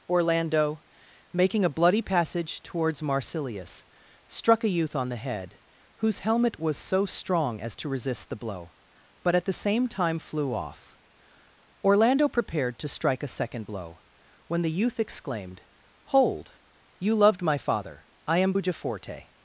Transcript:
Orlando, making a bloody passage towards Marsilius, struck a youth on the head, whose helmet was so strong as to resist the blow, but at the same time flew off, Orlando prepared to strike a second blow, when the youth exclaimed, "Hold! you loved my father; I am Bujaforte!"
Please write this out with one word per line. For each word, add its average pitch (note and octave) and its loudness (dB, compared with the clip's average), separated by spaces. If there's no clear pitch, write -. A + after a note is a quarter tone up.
Orlando, E3 2
making F#3 2
a E3+ 2
bloody E3+ 4
passage F3 -2
towards D#3+ -2
Marsilius, C3+ -4
struck - 2
a A3 2
youth E3+ 0
on B2+ -2
the B2 -4
head, G#2+ -6
whose A3 0
helmet A#3 0
was D#3 0
so F#3+ 0
strong D3+ -2
as G#2+ -6
to - -8
resist B2+ -4
the - -6
blow, G2 -8
but F3 2
at F3+ 2
the F#3+ -2
same A3+ 0
time E3 -2
flew C#3+ -2
off, D#2+ -8
Orlando A#3+ 6
prepared C#3 -2
to D3+ -6
strike C3+ 0
a C#3 -6
second B2 -6
blow, F2 -10
when E3+ -2
the E3 0
youth G3+ -2
exclaimed, G2+ -8
"Hold! E3+ 2
you G#3 0
loved G#3 6
my D3+ 2
father; G2+ -4
I E3 2
am F#3+ 4
Bujaforte!" D3+ -4